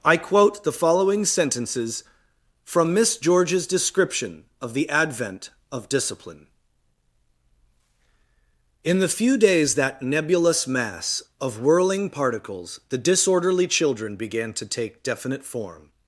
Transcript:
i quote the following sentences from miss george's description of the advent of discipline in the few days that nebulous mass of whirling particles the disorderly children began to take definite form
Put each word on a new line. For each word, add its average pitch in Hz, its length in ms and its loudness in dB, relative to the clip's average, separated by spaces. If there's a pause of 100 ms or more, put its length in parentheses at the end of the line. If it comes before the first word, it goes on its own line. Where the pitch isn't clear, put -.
i 160 140 6
quote 202 460 4
the 151 80 0
following 190 540 2
sentences 123 760 -2 (600)
from 165 280 0
miss 220 260 2
george's 175 500 2
description 165 800 -2 (140)
of 120 140 -10
the 143 160 -2
advent 123 640 -2 (220)
of 127 160 -10
discipline 80 580 -6 (2500)
in 175 140 2
the 180 100 2
few 254 280 2
days 170 380 2
that 135 260 -2
nebulous 160 680 0
mass 113 520 -6 (200)
of 120 180 -6
whirling 180 520 2
particles 107 680 -6 (120)
the 131 60 -4
disorderly 180 680 2
children 110 480 -2
began 110 380 -6
to - 120 -8
take 110 380 -6
definite 131 420 -6
form 85 440 -12 (180)